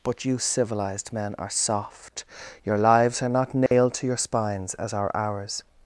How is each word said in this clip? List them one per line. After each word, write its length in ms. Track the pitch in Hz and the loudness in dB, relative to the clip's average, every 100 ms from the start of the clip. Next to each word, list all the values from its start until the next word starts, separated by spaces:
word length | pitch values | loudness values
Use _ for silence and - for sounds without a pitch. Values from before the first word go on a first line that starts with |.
But 220 | - 120 | -6 -4
you 140 | 131 127 | -2 -2
civilized 720 | - - 113 104 98 101 - | -2 0 0 -2 -4 -6 -8
men 220 | 113 104 - | -6 -6 -6
are 120 | 98 | -6
soft; 720 | - - 104 - - - - - - - - | -2 0 0 -2 -16 -16 -16 -16 -18 -18 -10
your 140 | 98 104 | -2 4
lives 440 | 110 117 120 120 | 6 6 6 2
are 80 | 127 | 0
not 240 | 127 131 | 0 2
nailed 400 | 135 131 127 123 | 2 4 6 4
to 120 | - 131 | 0 -4
your 100 | 123 | -2
spines 560 | - 123 107 101 92 | -2 0 0 -2 -6
as 180 | - 101 | -6 -4
are 180 | 104 101 | -2 -2
ours. 500 | - 107 101 101 - - _ | -2 -2 -4 -8 -10 -10 _